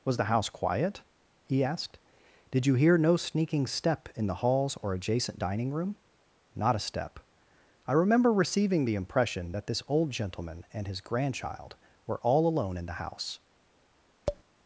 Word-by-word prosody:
"Was 130 -2 0
the 110 0 +1
house 115 -3 +3
quiet?" - - -2 0.4
he 135 0 +2
asked. 150 +6 -3 0.5
"Did 130 0 +1
you 135 -2 +5
hear 165 +7 +7
no 170 +2 +5
sneaking 155 -4 0
step 160 +5 -1
in 110 -2 -1
the 90 0 -4
halls 135 +3 +2
or 100 -3 -4
adjacent 110 +6 -2
dining 110 +8 -2
room?" 175 +7 -3 0.6
"Not - - +2
a - - -4
step. - - -7 0.7
I - - -2
remember 230 +9 +6
receiving 190 -4 +3
the 115 -3 0
impression 95 -2 -1
that 105 0 -7
this 115 -3 -2
old 155 +2 +2
gentleman 85 -7 -7
and 105 -3 -6
his 100 -1 -6
grandchild 125 +5 -4 0.3
were - - -4
all 145 +7 +4
alone 150 - 0
in 85 -1 -8
the 85 - -8
house. - - -6
130 Hz, 165 wpm, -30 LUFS, 100-160 Hz, 0.7 s, hear